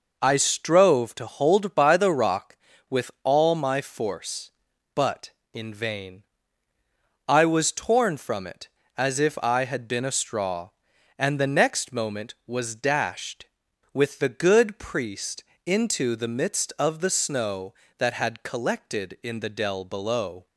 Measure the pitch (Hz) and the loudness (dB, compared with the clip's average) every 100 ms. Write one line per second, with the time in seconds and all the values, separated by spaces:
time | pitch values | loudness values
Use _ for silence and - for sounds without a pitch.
0 | _ _ 131 139 - - - 170 196 131 | _ _ 2 2 0 -2 4 6 8 6
1 | 117 - 110 - 143 202 196 - 143 180 | 0 -8 -14 0 4 4 2 4 6 6
2 | 196 143 107 95 _ - _ _ _ 127 | 4 2 2 0 _ -20 _ _ _ -4
3 | 120 _ 131 147 160 165 135 135 - - | -4 _ 2 4 4 2 0 -2 -4 -6
4 | 110 85 - - - _ _ _ _ - | -4 -4 -8 -12 -14 _ _ _ _ 0
5 | 131 - - _ _ 117 110 104 113 104 | 0 -2 -14 _ _ -12 -12 -6 -6 -6
6 | 95 92 _ _ _ _ _ _ _ _ | -10 -18 _ _ _ _ _ _ _ _
7 | _ _ - 143 165 160 156 - - 233 | _ _ 2 4 6 4 0 -4 0 2
8 | 226 147 - 104 92 - - _ _ - | 2 -2 -6 -6 -6 -14 -20 _ _ -4
9 | 131 131 151 - 120 123 127 127 113 123 | -2 2 0 0 0 0 0 -6 -4 -4
10 | 135 - - 110 95 87 87 _ _ _ | -2 -4 -4 -4 -4 -4 -10 _ _ _
11 | _ - 135 143 139 143 254 - - 123 | _ -4 -2 0 0 2 2 0 -6 -6
12 | 110 104 110 - - 123 117 110 139 143 | -6 -6 -12 -16 -8 -6 -6 -2 0 0
13 | 98 - - - - _ _ _ _ 131 | -2 -6 -14 -14 -20 _ _ _ _ 0
14 | 139 - 139 113 170 214 220 - - 160 | 0 0 -4 0 4 4 4 -4 -8 -6
15 | 113 98 - - _ _ - 202 233 - | -6 -8 -10 -10 _ _ -2 -2 0 0
16 | 127 113 117 120 185 - - - 151 160 | 0 0 -4 -2 -2 -2 -6 0 -2 0
17 | 185 - - 139 107 95 95 _ _ _ | -2 -2 -2 -2 -2 -4 -10 _ _ _
18 | 123 - 120 113 - 123 131 226 _ 110 | -2 0 -4 -4 -8 -4 -2 -4 _ -6
19 | 92 - 120 113 107 107 101 95 92 101 | -6 -10 -8 -6 -6 -4 -4 -4 -6 -6
20 | 104 120 95 90 _ | -2 -2 -4 -10 _